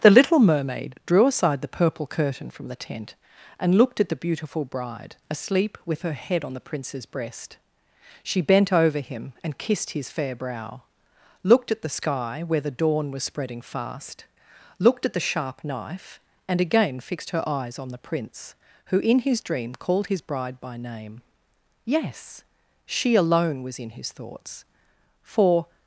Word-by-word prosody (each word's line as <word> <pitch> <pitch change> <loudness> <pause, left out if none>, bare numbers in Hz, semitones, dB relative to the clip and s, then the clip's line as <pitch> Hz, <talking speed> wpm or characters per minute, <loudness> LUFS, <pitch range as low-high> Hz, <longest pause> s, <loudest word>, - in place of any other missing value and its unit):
The 210 - +12
little 275 - +9
mermaid 145 - +3
drew 195 +8 +7
aside 170 - +2
the - - -5
purple 160 -3 0
curtain 140 - -2
from - - -12
the - - -7
tent - - -10 0.5
and 180 +1 +4
looked 245 +1 +5
at 205 -4 +3
the 165 - -1
beautiful 155 0 -3
bride 125 -4 -8
asleep 190 +7 -1
with 160 -2 -3
her 170 -4 -3
head 170 +3 -2
on 130 - -7
the - - -7
prince's 135 -3 -8
breast. 120 -3 -9 0.7
She 185 - 0
bent 195 +3 +5
over 160 -3 +5
him 130 -1 -9
and 155 -4 -6
kissed 215 -2 -1
his 145 -5 -5
fair 140 -5 -4
brow, 120 -1 -8 0.6
looked 235 +6 +7
at 220 0 -2
the 160 -3 -3
sky 140 +1 -3
where 160 -2 +1
the 150 - -4
dawn 150 +1 0
was 135 0 -4
spreading 125 -4 -6
fast, - - -9 0.5
looked 240 +6 +5
at 255 - 0
the 180 - 0
sharp 135 -4 -2
knife, 145 - -8 0.3
and 180 -1 +1
again 175 - +3
fixed 175 +7 -8
her 165 -2 -1
eyes 130 -3 -4
on 130 -1 -8
the 125 - -10
prince, - - -8 0.3
who, 190 - +3
in 235 +5 +5
his 250 -2 +1
dream 125 -7 -4
called 185 +8 -1
his 195 -5 -1
bride 130 -4 -6
by 125 -2 -10
name. 115 -1 -11 0.6
Yes! 310 +7 -3 0.4
she 240 -3 +2
alone 165 -7 +3
was 130 0 -8
in 115 -2 -8
his - - -8
thoughts! - - -13 0.6
For 175 -6 +3
155 Hz, 170 wpm, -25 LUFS, 130-185 Hz, 0.7 s, The